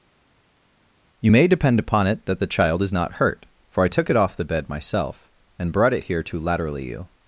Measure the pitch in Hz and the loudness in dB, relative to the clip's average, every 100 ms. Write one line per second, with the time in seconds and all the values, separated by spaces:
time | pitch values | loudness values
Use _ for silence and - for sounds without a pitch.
0 | _ _ _ _ _ _ _ _ _ _ | _ _ _ _ _ _ _ _ _ _
1 | _ _ 110 113 180 180 143 117 - 107 | _ _ 4 6 6 4 4 2 2 0
2 | 95 110 - 95 95 - 85 85 98 92 | 2 0 -4 -4 -2 0 0 2 0 -2
3 | 87 - 120 - - _ _ - 92 - | -4 -2 -2 -2 -16 _ _ 0 0 0
4 | 165 123 95 - 80 80 - 73 - 104 | 0 2 0 -2 -4 -4 -4 -8 -4 -4
5 | 69 - _ _ _ - 87 95 120 104 | -4 -10 _ _ _ -8 -4 0 0 0
6 | - 85 - 87 82 85 80 71 64 57 | -4 -6 -4 -6 -4 -4 -4 -6 -10 -12
7 | 92 _ | -14 _